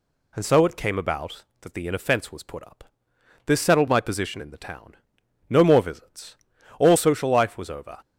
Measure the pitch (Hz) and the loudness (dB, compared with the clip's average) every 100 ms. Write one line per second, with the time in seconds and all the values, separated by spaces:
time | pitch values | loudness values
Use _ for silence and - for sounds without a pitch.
0 | _ _ _ - 104 143 170 - 107 98 | _ _ _ -12 2 2 2 -2 -4 -4
1 | 85 76 78 - _ _ - - 85 95 | -4 -6 -8 -16 _ _ -16 -10 -8 -6
2 | - 120 - 76 - - - _ - _ | -4 -4 -4 -18 -16 -16 -18 _ -20 _
3 | _ _ _ _ - 147 - 156 139 123 | _ _ _ _ -2 0 4 2 4 0
4 | - 98 95 87 73 73 - 71 - _ | 0 -6 -8 -10 -16 -18 -18 -18 -20 _
5 | _ _ _ _ _ 127 175 143 92 76 | _ _ _ _ _ 2 6 4 2 -12
6 | _ - - _ _ _ _ - 151 170 | _ -20 -20 _ _ _ _ 2 4 4
7 | 143 147 131 123 113 - 90 73 69 58 | 2 0 0 0 0 -4 -12 -12 -14 -20
8 | _ | _